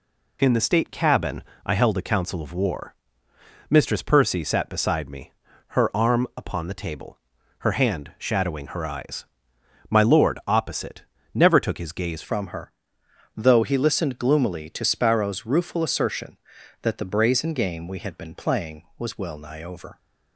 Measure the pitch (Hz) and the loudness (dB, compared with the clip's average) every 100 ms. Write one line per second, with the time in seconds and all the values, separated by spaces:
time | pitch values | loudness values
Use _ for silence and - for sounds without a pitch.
0 | _ _ _ _ 139 117 - 170 - - | _ _ _ _ 2 4 2 2 0 0
1 | 160 127 82 67 - - - 98 117 92 | 2 2 0 -6 -10 -10 -2 2 4 2
2 | - 104 87 87 73 87 95 73 - _ | 0 0 0 -4 -6 -2 -2 -2 -10 _
3 | _ _ _ _ - - - 151 - 107 | _ _ _ _ -20 -20 2 4 4 -2
4 | - 147 123 90 80 101 - 85 - 80 | 4 4 4 -2 -2 -2 -2 -4 -2 -2
5 | 69 69 65 _ _ _ _ - 117 104 | -4 -12 -14 _ _ _ _ 0 0 2
6 | 117 120 123 - - 90 85 98 92 73 | 2 2 0 -6 -6 -6 -6 -6 -8 -8
7 | - - _ _ _ _ 226 - 127 82 | -12 -18 _ _ _ _ -2 2 0 0
8 | 76 - - 104 90 78 71 87 78 69 | -8 -12 -4 -2 0 -4 -8 -6 -6 -8
9 | - - - _ _ _ _ _ - 110 | -10 -14 -14 _ _ _ _ _ 0 2
10 | 107 156 95 - - 107 - - - - | 6 6 4 0 0 0 0 -10 -10 -14
11 | _ _ _ 113 175 156 104 87 80 - | _ _ _ 2 4 4 2 -6 -8 -6
12 | 87 80 - 110 98 85 82 _ _ _ | -6 -6 -4 -4 -4 -10 -12 _ _ _
13 | _ _ _ - 120 120 107 135 147 - | _ _ _ 2 6 6 4 2 2 2
14 | 151 123 123 147 117 85 78 - 113 - | -2 0 2 2 2 -2 -8 -6 -4 2
15 | 117 113 101 95 107 151 170 170 160 - | 2 2 0 -6 -2 -2 0 -4 -2 0
16 | 117 - - _ _ - - _ 113 - | -2 -2 -12 _ _ -20 -20 _ -4 -4
17 | 95 104 113 127 165 139 98 82 85 92 | -2 2 2 2 -2 -2 -2 -4 -8 -8
18 | 101 - 82 82 - 123 80 78 _ _ | -8 -10 -12 -6 -2 -2 -4 -12 _ _
19 | 117 - 90 76 76 78 85 87 - - | -10 -6 -8 -8 -12 -12 -10 -12 -14 -18
20 | _ _ _ | _ _ _